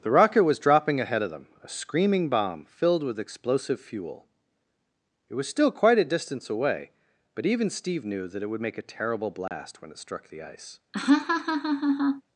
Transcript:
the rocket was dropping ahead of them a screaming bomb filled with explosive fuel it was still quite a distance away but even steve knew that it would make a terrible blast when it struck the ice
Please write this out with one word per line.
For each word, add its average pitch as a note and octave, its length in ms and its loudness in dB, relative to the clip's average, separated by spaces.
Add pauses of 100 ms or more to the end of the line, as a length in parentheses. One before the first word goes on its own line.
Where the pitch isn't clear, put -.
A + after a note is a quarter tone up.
the A2 80 0
rocket G#3 320 8
was D3+ 140 4
dropping D3 420 4
ahead A2+ 220 0
of G2+ 80 -2
them C#2+ 160 -12 (180)
a - 60 -20
screaming F#3 580 0
bomb G2 380 0
filled E3+ 380 0
with A#2 160 -4
explosive B2 600 -2
fuel E2+ 460 -10 (1040)
it G#2+ 60 -10
was C3+ 120 -4
still D4 220 2
quite A#3 300 4
a F3 60 2
distance C#3+ 440 -4
away A2 400 -2 (460)
but - 100 -6
even A3+ 240 2
steve E3+ 340 -6
knew G2+ 240 -4
that F#2+ 140 -8
it G#2 80 -4
would A2 120 -4
make A2+ 180 -4
a - 140 -16
terrible A2 360 -4
blast F2+ 500 -10
when D#2 120 -18
it - 80 -18
struck - 300 -12
the D#2+ 120 -14
ice - 400 -18 (1500)